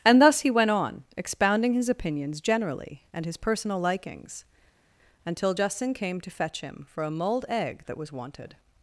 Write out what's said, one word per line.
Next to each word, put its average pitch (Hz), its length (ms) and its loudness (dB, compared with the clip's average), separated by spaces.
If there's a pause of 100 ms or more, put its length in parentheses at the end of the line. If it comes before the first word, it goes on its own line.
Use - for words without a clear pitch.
And 247 180 10
thus 294 200 8
he 277 100 2
went 220 200 4
on, 180 320 -2 (120)
expounding 208 580 0
his 240 160 0
opinions 151 520 -4
generally 214 600 -2 (100)
and 160 120 -6
his 165 120 -6
personal 208 420 -4
likings, 180 680 -6 (800)
until 180 300 -2
Justin 208 420 -2
came 180 260 -6
to 175 100 -14
fetch - 300 -6
him 147 300 -14
for 156 120 -6
a 156 80 -4
mulled 196 380 -2
egg 180 380 -4
that - 100 -8
was 151 160 -12
wanted. 127 440 -14 (260)